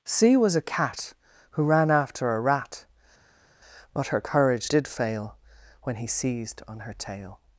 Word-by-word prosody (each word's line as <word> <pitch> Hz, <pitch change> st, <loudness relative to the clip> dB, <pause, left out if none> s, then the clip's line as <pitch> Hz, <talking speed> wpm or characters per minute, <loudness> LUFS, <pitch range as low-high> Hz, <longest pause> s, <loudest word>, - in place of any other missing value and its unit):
C 230 Hz, +4 st, +6 dB
was 220 Hz, -8 st, +4 dB
a 160 Hz, -, +1 dB
cat -, -, -3 dB, 0.4 s
who 155 Hz, -, -1 dB
ran 155 Hz, +1 st, +4 dB
after 130 Hz, -5 st, +1 dB
a 110 Hz, -, -2 dB
rat, 140 Hz, +2 st, -1 dB, 1.1 s
But -, -, -4 dB
her -, -, -1 dB
courage 130 Hz, -6 st, +1 dB
did 150 Hz, -2 st, +2 dB
fail 110 Hz, -3 st, -5 dB, 0.5 s
When 125 Hz, -, -6 dB
he 115 Hz, +1 st, -8 dB
seized 115 Hz, -1 st, -3 dB
on 110 Hz, 0 st, -15 dB
her 110 Hz, -2 st, -12 dB
tail. 100 Hz, -2 st, -12 dB
125 Hz, 160 wpm, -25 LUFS, 110-150 Hz, 1.1 s, C